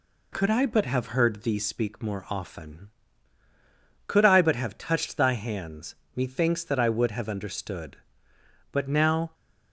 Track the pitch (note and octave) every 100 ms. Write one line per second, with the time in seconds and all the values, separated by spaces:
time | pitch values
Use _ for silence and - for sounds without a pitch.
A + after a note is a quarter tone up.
0 | _ _ _ - G3 A3 C4+ A3+ C3+ B2+
1 | - B2+ A#2 G#2 A#2 G#2 - - G#2+ -
2 | A2 G2+ - G2+ F2+ - D#2 D#2 G2+ _
3 | _ _ _ _ _ _ _ _ _ _
4 | - G3+ G3+ F#3 D#3+ A#2+ B2 - - E3
5 | - - C3 A#2+ A2+ G#2 E2 D#2 - -
6 | _ - B2+ C3 E3 E3 - B2+ A#2 A2+
7 | A#2+ A2 G#2+ G2+ G2 - - F#2 D#2 -
8 | _ _ _ _ _ _ _ C#3 C3+ D3
9 | D#3 D#3+ E3 _ _ _ _